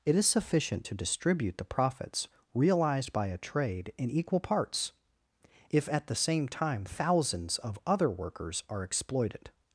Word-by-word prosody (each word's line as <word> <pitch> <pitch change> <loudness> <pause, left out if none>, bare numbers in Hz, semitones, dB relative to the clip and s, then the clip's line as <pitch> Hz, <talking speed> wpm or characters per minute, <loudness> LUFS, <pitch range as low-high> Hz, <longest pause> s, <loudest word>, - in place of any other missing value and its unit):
It 150 0 +5
is 205 +2 +5
sufficient 180 - +3
to 105 - -6
distribute 100 - 0
the 95 - -7
profits 130 +4 -1 0.2
realized 150 -2 +3
by 105 -2 -1
a 90 -2 -5
trade 110 -4 -3
in 125 -3 -2
equal 170 +5 +1
parts, - - 0 0.8
if 150 -2 +2
at 150 0 -1
the - - -3
same 160 -4 +2
time 130 -7 -2
thousands 120 - +1
of 110 -4 -8
other 180 -5 +4
workers 95 - -6
are 100 -3 -5
exploited. 120 +3 -2
135 Hz, 155 wpm, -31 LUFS, 105-160 Hz, 0.8 s, It